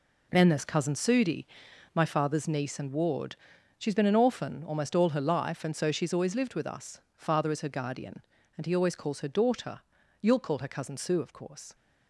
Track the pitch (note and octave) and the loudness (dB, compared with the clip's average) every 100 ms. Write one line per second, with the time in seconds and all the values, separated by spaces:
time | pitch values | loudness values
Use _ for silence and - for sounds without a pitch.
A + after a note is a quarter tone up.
0 | _ _ _ F3+ F3+ D3 - D#3+ D3 C#3 | _ _ _ 6 8 6 2 0 0 -2
1 | - B3 F#3+ - - - - - - E3 | 2 4 2 -2 -8 -20 -20 -20 -4 0
2 | D#3 D3+ C#3+ D3+ E3 D3+ C#3+ - C#3+ C#3 | 2 2 2 0 0 -2 -4 -6 -6 -2
3 | E3+ C#3 - - - - _ _ A3+ G#3 | 0 -2 -6 -10 -20 -20 _ _ -2 2
4 | G3+ G#3+ B3 - C#3+ - D3+ D3+ C#3+ F3+ | 4 6 4 2 -8 -8 -6 -4 0 2
5 | F3 D3 C#3 E3+ - E3 D#3+ D#3 D#3 D3+ | 4 2 0 0 0 -4 -6 -2 -2 0
6 | E3+ F3 F3+ G#3+ C4 E3 - - - - | -2 0 0 -2 -4 -6 -8 -10 -14 -18
7 | _ _ - D#3 D#3 D3+ D3+ C3 B2+ A#2+ | _ _ 0 0 0 -4 -4 -6 -6 -8
8 | - - _ _ _ - D#3 F3+ F3+ - | -10 -14 _ _ _ -10 -2 0 0 0
9 | D3+ C#3 D3 G3 B3 A#3 - A2 _ _ | -6 -4 -2 2 2 0 -6 -12 _ _
10 | _ _ G#3 B3+ - C#3 C3+ - C3 C#3 | _ _ 2 2 0 -4 -4 -6 -8 -8
11 | - F3+ A#2 - B2 D3 - - _ _ | -2 -2 -2 -10 -16 -16 -20 -20 _ _